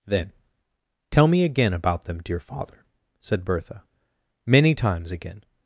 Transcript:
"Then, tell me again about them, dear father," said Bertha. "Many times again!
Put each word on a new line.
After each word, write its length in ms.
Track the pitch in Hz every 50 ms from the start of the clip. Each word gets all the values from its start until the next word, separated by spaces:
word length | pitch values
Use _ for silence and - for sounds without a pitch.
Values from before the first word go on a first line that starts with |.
| _
"Then, 260 | 101 101 92 90 98 _ _ _ _ _ _ _ _ _ _ _ _ _ _ _ _
tell 180 | - 147 151
me 160 | 160 175 180 180
again 300 | 160 131 135 120 104 92
about 320 | 85 85 90 87 85 -
them, 160 | - 85 82
dear 180 | 82 - 85 85
father," 460 | - - - 143 - - - _ _ _ _ _ _ _ _ _
said 260 | - - - 95 92
Bertha. 380 | - 92 82 - - - 101 _ _ _ _ _ _ _ _ _ _ _ _ _
"Many 280 | 113 123 139 151 160 156
times 380 | - 120 107 90 85 85 85
again! 320 | 90 85 - 85 92 104 _ _ _ _ _